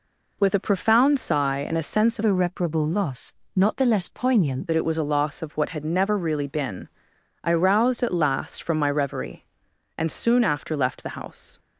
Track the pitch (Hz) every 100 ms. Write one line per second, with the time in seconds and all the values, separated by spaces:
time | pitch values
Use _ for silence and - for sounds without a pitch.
0 | _ _ _ _ 196 - - 196 - 226
1 | 277 285 - 151 139 139 139 160 160 214
2 | 226 - 226 185 175 - 175 156 151 190
3 | 165 127 - - - - 196 - 254 208
4 | - - 254 247 147 127 - 160 - 160
5 | 147 147 151 - 156 - 147 156 151 175
6 | 196 208 170 151 143 151 131 95 156 _
7 | _ _ _ _ 165 170 185 208 240 247
8 | - 175 147 135 151 - - 156 143 143
9 | 143 135 120 123 _ _ _ _ _ -
10 | 165 - 233 240 202 147 - 151 131 -
11 | - 135 - - - - _